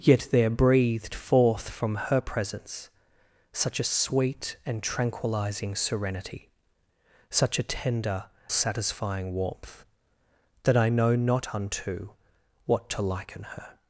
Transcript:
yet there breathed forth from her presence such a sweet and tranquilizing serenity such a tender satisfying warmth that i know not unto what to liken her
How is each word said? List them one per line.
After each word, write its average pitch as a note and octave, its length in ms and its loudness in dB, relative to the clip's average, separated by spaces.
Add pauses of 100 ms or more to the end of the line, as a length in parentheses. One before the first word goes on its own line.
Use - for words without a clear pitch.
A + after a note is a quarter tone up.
yet - 280 6
there A#2 180 6
breathed A#2+ 640 2
forth A#2+ 560 4
from A2 240 -4
her B2+ 280 0
presence - 680 -8 (640)
such - 260 -4
a B2+ 40 0
sweet - 840 0
and A2+ 160 -4
tranquilizing G#2+ 960 -2
serenity G2 760 -4 (800)
such - 300 2
a A#2+ 40 -2
tender G#2+ 640 -2 (240)
satisfying G2 840 -2
warmth - 520 -6 (800)
that C3 120 4
i A2+ 140 4
know A#2 260 4
not B2 400 0
unto G2 540 -6 (560)
what - 240 0
to - 120 -4
liken F#2+ 420 -4
her - 340 -14 (120)